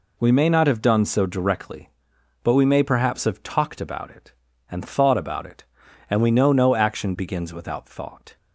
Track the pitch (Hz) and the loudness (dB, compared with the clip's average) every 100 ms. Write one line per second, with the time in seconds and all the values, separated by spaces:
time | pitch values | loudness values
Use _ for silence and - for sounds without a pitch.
0 | _ _ 120 127 160 165 151 113 120 110 | _ _ 2 4 4 2 2 2 2 2
1 | 104 - 95 92 92 92 - 78 - _ | 2 0 -2 -2 -2 -2 -6 -18 -18 _
2 | _ _ _ _ - 131 135 143 135 123 | _ _ _ _ 0 2 4 2 2 0
3 | 123 - 117 95 - - 147 - 80 - | 0 -2 -4 -4 -6 -4 -4 -8 -10 -10
4 | - - - _ _ _ _ 90 - - | -12 -20 -20 _ _ _ _ -12 -6 0
5 | 139 117 78 76 80 - _ _ - - | 2 2 -2 -10 -10 -20 _ _ -20 -20
6 | _ 107 117 117 139 139 127 113 107 - | _ 0 2 4 4 4 2 2 0 -2
7 | 101 92 92 90 85 82 85 76 _ - | -6 -6 -6 -8 -8 -10 -10 -12 _ -14
8 | - - - _ _ | -14 -16 -20 _ _